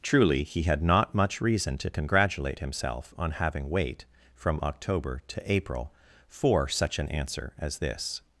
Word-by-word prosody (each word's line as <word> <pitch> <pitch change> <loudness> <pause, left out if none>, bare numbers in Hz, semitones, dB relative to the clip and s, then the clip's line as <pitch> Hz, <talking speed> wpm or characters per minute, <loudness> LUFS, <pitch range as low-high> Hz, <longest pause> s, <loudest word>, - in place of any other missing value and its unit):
Truly 65 - +5
he 80 +2 -3
had 75 -4 +2
not 85 +2 +5
much 100 -1 +2
reason 105 -12 +1
to - - -3
congratulate 75 -4 +2
himself 65 -1 -5
on 85 -1 -2
having 80 -3 -3
wait 95 +3 -2 0.3
from 75 +4 -1
October 65 -3 -3
to 100 - -6
April 95 -11 -1 0.3
for - - +3
such - - +1
an 75 - -2
answer 75 -3 -5
as - - -4
this. - - -3
80 Hz, 155 wpm, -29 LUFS, 70-95 Hz, 0.3 s, Truly